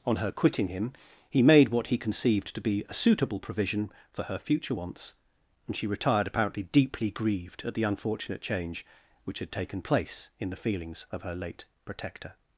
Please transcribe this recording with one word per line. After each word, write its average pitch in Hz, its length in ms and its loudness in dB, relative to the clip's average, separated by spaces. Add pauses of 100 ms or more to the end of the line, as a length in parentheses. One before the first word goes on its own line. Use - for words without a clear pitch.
On 113 120 2
her 98 140 -2
quitting 117 380 2
him, 95 240 -4 (360)
he - 140 4
made 147 260 10
what 117 180 -2
he 120 100 2
conceived 107 580 0
to 104 60 -8
be 104 280 0
a - 40 -8
suitable - 460 4
provision 104 520 -2 (200)
for - 120 -6
her 95 160 -6
future 151 360 0
wants, 90 400 -6 (540)
and - 80 -6
she - 120 -4
retired 104 400 2
apparently 104 360 -2
deeply 123 480 2
grieved 98 540 -4
at 117 100 -6
the 110 80 0
unfortunate 104 580 -2
change 85 440 -4 (400)
which - 160 -8
had 87 100 -8
taken 95 320 -6
place - 560 -2
in 98 100 -4
the 90 80 -6
feelings 85 540 -4
of 90 120 -8
her 87 120 -6
late 87 300 -8 (200)
protector. - 500 -10 (240)